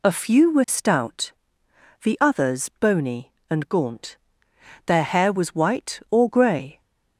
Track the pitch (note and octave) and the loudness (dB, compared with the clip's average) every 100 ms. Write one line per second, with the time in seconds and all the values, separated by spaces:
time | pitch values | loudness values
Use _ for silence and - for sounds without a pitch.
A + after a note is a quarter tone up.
0 | G3+ - - A#3+ E4 D4+ B3+ - - D#3 | -2 -2 2 4 4 2 0 -2 0 0
1 | A#2 - - _ _ _ _ _ _ _ | -2 -8 -14 _ _ _ _ _ _ _
2 | A3 A3 G3 - C3 B2+ - _ G#3+ F#3 | -4 0 0 2 -2 -4 -8 _ 0 0
3 | C3 A#2+ - _ _ D#3 D3 F#3+ B2+ A#2 | -2 -8 -12 _ _ -6 -2 -2 -4 -8
4 | - - _ _ _ _ - - - E3+ | -18 -20 _ _ _ _ -20 -14 0 0
5 | D3+ F3+ F#3+ F#3+ F3 D#3+ D#3+ B3+ - - | 2 0 0 0 -4 -2 -2 -2 -8 -16
6 | - A3+ A#3+ B3 B3 D#3 C3+ - _ _ | -2 0 2 2 2 0 -6 -18 _ _
7 | _ | _